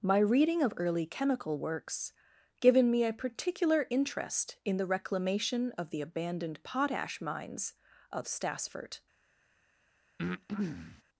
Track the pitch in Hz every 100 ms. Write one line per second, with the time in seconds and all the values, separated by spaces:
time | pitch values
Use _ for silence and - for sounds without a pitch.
0 | 185 202 208 254 311 339 262 - 175 170
1 | 165 - 277 262 175 147 151 160 - -
2 | - _ _ _ _ _ 247 247 247 233
3 | 233 220 254 - - 359 320 311 - 247
4 | 277 - - - - - - 190 185 185
5 | - 190 185 202 - 240 247 - 160 151
6 | 147 165 170 175 165 151 - 262 285 -
7 | - - 151 151 - - - - _ -
8 | _ - - - 170 147 - - - -
9 | _ _ _ _ _ _ _ _ _ _
10 | _ - 175 185 - 202 185 135 80 -
11 | _